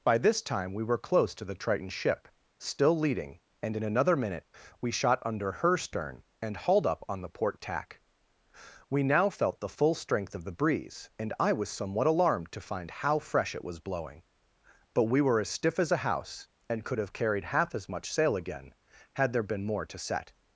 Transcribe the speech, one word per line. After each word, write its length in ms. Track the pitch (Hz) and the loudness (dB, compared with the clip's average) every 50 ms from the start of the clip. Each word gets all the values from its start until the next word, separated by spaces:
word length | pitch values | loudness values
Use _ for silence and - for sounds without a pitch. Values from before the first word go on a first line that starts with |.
| _ | _
By 140 | 123 117 | 4 4
this 240 | 117 127 208 220 - | 6 4 4 2 2
time 320 | - - 131 101 92 92 95 | -4 -2 -2 -2 -2 -4 -4
we 80 | 107 | -4
were 160 | 113 107 120 | 0 0 -2
close 380 | 110 - - 180 175 123 101 - | -2 0 2 4 4 4 2 -2
to 100 | - 107 | -8 -8
the 80 | 87 - | -8 -8
triton 360 | - - 117 104 95 90 92 | -4 0 0 0 0 0 -6
ship, 380 | - - - 131 - - _ - _ _ _ _ _ | -8 -2 0 0 0 0 _ -20 _ _ _ _ _
still 400 | _ - - - - 139 151 170 | _ -10 -10 0 4 4 4 6
leading, 420 | 160 151 151 127 90 - - - - _ _ _ _ | 4 2 0 0 0 -4 -6 -12 -18 _ _ _ _
and 140 | - 110 107 | -6 -4 -2
in 80 | 107 110 | -2 -2
another 320 | 107 107 120 139 180 175 | 0 2 4 4 4 4
minute 320 | 143 120 101 90 80 - _ _ - - - - _ | 2 2 -2 -4 -6 -8 _ _ -20 -20 -20 -10 _
we 80 | - 120 | -4 -2
shot 320 | 113 - - 123 123 - - | -2 2 2 2 2 2 0
under 280 | 113 110 104 101 95 | -4 -4 -2 -2 -4
her 260 | 92 - - 175 180 | -2 2 2 2 2
stern 460 | 165 - - - 95 78 69 64 - - _ _ _ | 2 -2 -4 -6 -6 -6 -6 -10 -14 -18 _ _ _
and 160 | - 110 104 | -8 -8 -8
hauled 300 | - - - 185 208 - | -2 2 4 4 4 4
up 180 | - 80 - - | 2 -2 -2 -4
on 140 | - 101 95 | -8 -8 -6
the 80 | 90 87 | -8 -10
port 320 | _ - 110 104 - - | _ -2 -2 -2 -2 -4
tack. 400 | - - 90 80 - _ - _ _ _ _ _ _ _ _ _ _ _ _ - - - - - - _ | -8 -6 -6 -6 -6 _ -20 _ _ _ _ _ _ _ _ _ _ _ _ -20 -20 -20 -20 -20 -6 _
We 140 | 135 143 139 | 0 2 4
now 260 | 135 143 165 190 202 | 4 4 4 4 2
felt 300 | - - 120 98 82 _ | 2 0 0 0 0 _
the 100 | 101 98 | -8 -8
full 240 | - - 147 156 160 | 0 2 2 2 2
strength 400 | - - - 131 104 98 - - | 0 0 0 0 0 0 -4 -8
of 100 | 95 85 | -8 -8
the 80 | 98 | -8
breeze, 600 | 87 - 143 160 143 87 60 50 - - - - _ - | -4 0 0 2 2 0 -4 -8 -14 -16 -18 -18 _ -8
and 160 | 113 110 - - | -6 -6 -2 0
I 140 | 151 202 190 | 0 2 2
was 160 | 113 101 - | 0 -2 -4
somewhat 380 | - - 107 98 98 104 131 | -4 -6 -6 -2 0 2 2
alarmed 440 | 156 160 170 180 165 123 92 85 - - | 2 4 4 4 4 2 0 -4 -8 -10
to 140 | 104 - | -12 -8
find 220 | - 104 92 87 85 | -6 -6 -6 -6 -8
how 300 | - - - 143 151 156 | -10 -2 0 0 0 0
fresh 340 | - - - 135 98 - - | -2 0 0 2 2 2 -6
it 100 | - - | -8 -8
was 160 | - 87 82 | -8 -10 -8
blowing. 440 | _ 95 92 87 80 67 71 80 _ _ _ _ _ _ _ _ _ - - _ _ _ _ | _ -6 -4 -4 -6 -8 -12 -18 _ _ _ _ _ _ _ _ _ -20 -20 _ _ _ _
But 80 | 127 113 | 2 2
we 180 | 113 123 143 | 4 4 4
were 180 | 147 135 120 110 | 4 4 4 2
as 100 | 101 - | 2 -2
stiff 280 | - - - 160 160 | -6 0 0 0 2
as 140 | - 175 147 | 2 0 2
a 100 | 175 135 | 0 0
house, 460 | - 131 87 67 - - - - - _ _ _ _ | 0 -2 -2 -2 -4 -8 -14 -14 -16 _ _ _ _
and 160 | _ 117 113 104 | _ -4 -4 -2
could 140 | - 127 | -2 -2
have 160 | 110 104 95 - | -2 -2 -4 -2
carried 300 | - 120 110 104 101 92 | 0 0 2 2 0 -2
half 320 | - - 151 175 175 - | 0 0 0 0 0 -4
as 120 | 110 - | -8 -6
much 240 | - 95 87 - - | -6 -8 -6 -6 -2
sail 240 | - - 156 151 110 | 0 2 2 2 2
again, 380 | 92 82 87 80 67 67 - - _ _ _ _ - - _ _ | 0 -2 -6 -8 -8 -12 -16 -20 _ _ _ _ -20 -20 _ _
had 160 | - 135 127 120 | 0 0 2 2
there 100 | 120 107 | 0 0
been 220 | 95 110 98 98 | 0 -2 -2 -2
more 200 | 107 107 95 87 | -2 -2 -2 -4
to 140 | - - 90 | -6 -8 -12
set. 340 | - - 104 73 - - _ _ _ _ _ | -4 -4 -4 -4 -4 -8 _ _ _ _ _